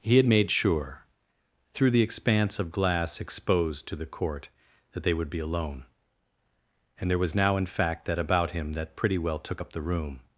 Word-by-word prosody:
He 115 Hz, +4 st, +5 dB
had 130 Hz, -, +8 dB
made 110 Hz, -4 st, +5 dB
sure, 70 Hz, -5 st, +1 dB, 0.7 s
through 130 Hz, -1 st, +4 dB
the 120 Hz, -1 st, +6 dB
expanse 105 Hz, -2 st, +2 dB
of 90 Hz, -5 st, -3 dB
glass 90 Hz, -3 st, 0 dB
exposed 80 Hz, -4 st, -1 dB
to -, -, -5 dB
the -, -, -8 dB
court, 75 Hz, -2 st, -6 dB, 0.4 s
that -, -, -7 dB
they 85 Hz, -, +3 dB
would 85 Hz, 0 st, -3 dB
be 85 Hz, -, -5 dB
alone; 80 Hz, -5 st, -5 dB, 1.1 s
and 90 Hz, -, -2 dB
there 90 Hz, 0 st, +2 dB
was 90 Hz, -1 st, 0 dB
now 100 Hz, -1 st, +4 dB
in 95 Hz, -1 st, -1 dB
fact 85 Hz, -3 st, -2 dB
that 85 Hz, 0 st, -2 dB
about 85 Hz, 0 st, +2 dB
him 80 Hz, -3 st, -5 dB
that 80 Hz, 0 st, -6 dB
pretty 100 Hz, -4 st, +1 dB
well 80 Hz, -2 st, -2 dB
took -, -, -7 dB
up -, -, -10 dB
the 80 Hz, -, -5 dB
room. 75 Hz, -5 st, -4 dB
85 Hz, 195 wpm, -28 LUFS, 80-100 Hz, 1.1 s, had